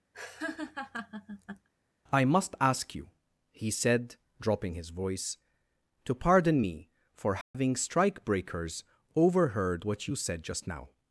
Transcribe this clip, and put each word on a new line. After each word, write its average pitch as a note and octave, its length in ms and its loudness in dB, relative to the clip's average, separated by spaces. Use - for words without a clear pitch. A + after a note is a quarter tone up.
"I C3+ 120 4
must F3 360 2
ask - 340 0
you" - 160 -12
he G#2+ 200 -4
said, A#2+ 460 2
dropping G2 360 0
his E2 160 -10
voice, F#2+ 480 -6
"to C3+ 80 -2
pardon E3 480 4
me E2+ 300 -2
for G2 220 0
having C3 400 -2
strikebreakers G2 1080 -2
overheard A2 680 2
what G#2 240 -4
you F#2+ 80 -4
said E2+ 260 -6
just - 240 -8
now. D2 220 -8